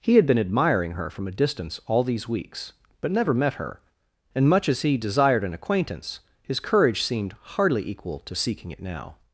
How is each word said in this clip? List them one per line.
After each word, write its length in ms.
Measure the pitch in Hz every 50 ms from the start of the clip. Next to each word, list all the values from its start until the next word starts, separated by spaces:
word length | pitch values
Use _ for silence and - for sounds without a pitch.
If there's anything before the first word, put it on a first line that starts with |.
He 140 | - - 233
had 100 | 233 170
been 140 | 131 127 117
admiring 540 | 107 92 98 123 151 170 131 95 87 85 85
her 160 | 85 85 80
from 180 | - - 98
a 40 | 95
distance 480 | 95 110 139 143 - - 87 82 - - _
all 180 | - 113 120 127
these 240 | 127 120 107 -
weeks, 460 | 117 117 98 - - - - - - _ _ _ _ _ _
but 120 | - 151
never 220 | 185 226 233 180 123
met 200 | 120 143 139 -
her, 280 | - 78 60 - - _ _ _ _ _ _ _ _ _ _ _
and 160 | 131 135 143
much 180 | 175 196 -
as 140 | - 131 -
he 160 | - 151 139
desired 460 | 120 107 104 101 143 139 139 127 110 98
an 100 | 92 85
acquaintance, 680 | - - - 202 196 180 - 92 - - - - - _ _ _ _
his 180 | _ - 135 -
courage 440 | - - - 208 170 123 104 - -
seemed 300 | - 127 113 101 95 - _
hardly 460 | _ - - - 202 185 143 107 -
equal 320 | 85 101 - - 90 76 -
to 140 | _ - 92
seeking 360 | - - 123 107 - - 87
it 120 | 78 -
now. 340 | - 92 87 78 82 82 - _ _ _